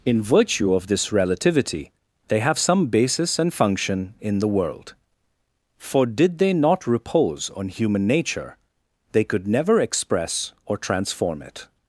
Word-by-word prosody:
In 120 -3 +2
virtue 105 - +3
of 95 0 -1
this 100 -1 -1
relativity 105 - 0 0.4
they 110 - +1
have 155 +8 +1
some 175 0 +3
basis 130 +9 +1
and 170 +1 +1
function 95 - -1
in 105 -1 -3
the 105 +2 0
world; 100 -2 -3 0.8
for 135 -2 0
did 165 - +1
they 195 -1 +3
not 170 +1 +2
repose 120 -1 0
on 95 0 -8
human 100 +1 -1
nature 160 +9 -1 0.5
they 110 - +3
could 105 -2 -4
never 220 - +3
express - - -2
or - - -3
transform - - -3
it. - - -16
110 Hz, 145 wpm, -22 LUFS, 100-160 Hz, 0.8 s, virtue